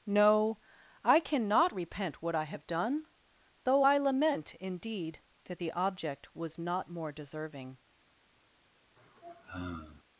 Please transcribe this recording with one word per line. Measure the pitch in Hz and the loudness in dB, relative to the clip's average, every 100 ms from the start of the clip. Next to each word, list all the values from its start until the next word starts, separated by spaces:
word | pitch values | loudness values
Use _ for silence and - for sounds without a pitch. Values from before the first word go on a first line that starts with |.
| - | 2
No, | 208 208 214 220 226 _ - - - | 4 6 6 2 -4 _ -20 -20 -2
I | 214 302 | 4 4
cannot | 330 277 208 214 349 | 4 0 4 4 4
repent | 202 170 180 185 - | 0 -6 -4 -6 -2
what | 165 | -2
I | 160 | -2
have | 151 151 | -2 -8
done, | - 165 214 294 311 _ _ _ _ _ | -4 -2 0 -2 -4 _ _ _ _ _
though | - 269 | 2 4
I | 277 285 | 6 4
lament, | 277 269 285 160 - | 2 2 2 0 -6
indeed, | - 190 180 226 214 160 160 _ _ | -8 -8 -6 -6 -6 -6 -8 _ _
that | - 180 | -14 -6
the | 170 | -4
object | 175 190 185 156 143 - 156 | -2 -2 -2 -6 -6 -12 -8
was | 165 - | -8 -6
not | 170 180 - | -4 -4 -4
more | 170 160 | -8 -8
deserving." | 147 147 156 156 147 131 131 _ _ _ _ _ _ _ _ _ _ _ _ _ _ 339 - - 90 90 82 78 73 _ | -8 -10 -8 -8 -10 -14 -16 _ _ _ _ _ _ _ _ _ _ _ _ _ _ -20 -20 -12 -8 -8 -8 -12 -20 _